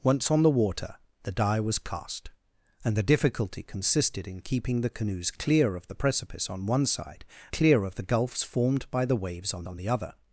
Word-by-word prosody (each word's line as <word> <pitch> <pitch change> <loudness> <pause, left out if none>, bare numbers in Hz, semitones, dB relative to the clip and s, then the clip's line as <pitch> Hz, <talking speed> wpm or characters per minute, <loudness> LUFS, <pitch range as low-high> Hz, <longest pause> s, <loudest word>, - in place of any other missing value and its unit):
Once 135 +3 +3
on 155 0 +5
the 160 - +8
water, 115 - 0 0.3
the 100 - -6
die 105 +2 +1
was 110 0 +1
cast; - - -9 0.5
and 110 -2 0
the 110 - +2
difficulty 125 - +2
consisted 100 - +1
in 95 -1 -11
keeping 125 +1 -2
the 120 - 0
canoes 95 -6 -3
clear 150 -9 +2
of 90 0 -11
the - - -12
precipice 140 -1 -1
on 95 +1 -7
one 125 +6 +2
side - - -2 0.3
clear 150 -9 +5
of 95 -1 -7
the - - -6
gulfs 120 +5 0
formed 130 +2 0
by 125 0 0
the 130 0 +2
waves 95 -2 -4
on 85 -1 -9
on 90 -1 -11
the 95 +5 -7
other. 125 -1 -2
115 Hz, 205 wpm, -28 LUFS, 95-130 Hz, 0.5 s, the